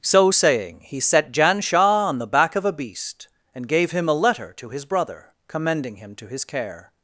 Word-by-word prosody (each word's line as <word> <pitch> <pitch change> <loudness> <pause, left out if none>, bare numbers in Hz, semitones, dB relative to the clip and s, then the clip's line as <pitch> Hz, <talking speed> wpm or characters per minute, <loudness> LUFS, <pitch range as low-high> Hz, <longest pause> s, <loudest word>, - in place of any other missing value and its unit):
So 190 0 +5
saying 485 - +2
he 135 -2 -10
set 155 -3 +3
Janshah 175 +4 +2
on 200 -5 +3
the 115 - -7
back 160 - +2
of 200 - -2
a 200 - 0
beast 135 - -10 0.3
and 125 -1 -11
gave 165 +3 +1
him 175 -1 -3
a 155 - +3
letter 230 +10 -1
to 120 - -14
his 140 +2 -10
brother, 180 +1 -5
commending 155 -8 -5
him 105 -1 -18
to - - -17
his 135 +2 -7
care. - - -9
160 Hz, 205 wpm, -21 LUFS, 130-190 Hz, 0.3 s, So